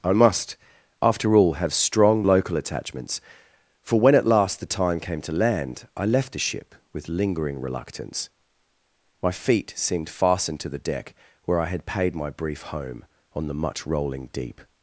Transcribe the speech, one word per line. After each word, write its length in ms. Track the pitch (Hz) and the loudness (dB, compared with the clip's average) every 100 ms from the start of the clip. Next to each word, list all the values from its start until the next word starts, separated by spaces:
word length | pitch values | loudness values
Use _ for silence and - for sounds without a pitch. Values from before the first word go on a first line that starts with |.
I 100 | 90 | 2
must, 440 | 101 117 - - - _ _ _ _ | 6 6 4 -8 -14 _ _ _ _
after 340 | 113 110 110 | 0 2 4
all, 180 | 107 90 | 6 6
have 200 | 76 85 | 2 -2
strong 500 | - - 110 104 110 | 0 0 4 4 6
local 360 | 98 95 - 82 | 4 4 2 -4
attachments, 640 | - 69 - 65 60 - - - _ _ _ _ | -4 -8 -8 -12 -10 -10 -12 -20 _ _ _ _
for 160 | - 113 | 0 6
when 160 | 123 | 8
at 120 | 143 113 | 6 6
last 340 | 113 95 - | 4 2 -2
the 60 | - | -8
time 340 | - 90 85 | -2 0 0
came 200 | - 78 | -4 -6
to 100 | 76 | -4
land 560 | 80 113 92 67 62 - - | 0 0 0 -4 -10 -14 -4
I 80 | |
left 280 | 101 123 131 | 0 0 0
the 60 | - | -6
ship 360 | - - - - _ | -6 -6 -12 -20 _
with 160 | 78 78 | -12 -6
lingering 520 | 85 101 82 76 69 | -2 -2 -2 -4 -4
reluctance. 680 | 65 64 - - 57 - - _ _ _ _ _ _ _ _ _ | -6 -8 -10 -12 -10 -10 -12 _ _ _ _ _ _ _ _ _
My 80 | 90 | -4
feet 420 | 90 - 113 - - | -2 2 2 0 -8
seemed 320 | - 87 80 | -4 -4 -4
fastened 520 | - 92 90 - 78 | 0 2 2 -2 -6
to 80 | 78 | -8
the 100 | 69 | -6
deck 360 | - 69 - _ _ _ | -6 -6 -8 _ _ _
where 140 | - 87 | -2 -2
I 80 | 82 | 0
had 180 | 90 | -6
paid 300 | - 101 92 | -6 -2 -2
my 160 | 80 73 | -2 -8
brief 320 | - 78 73 | -6 -8 -8
home 420 | - 78 65 60 - _ _ | -10 -10 -8 -12 -16 _ _
on 140 | 78 76 | -6 -6
the 80 | |
much 320 | 73 80 - - | -4 -4 -6 -4
rolling 420 | 78 71 67 64 | -2 -2 -6 -8
deep. 280 | 69 62 - - _ | -8 -8 -12 -20 _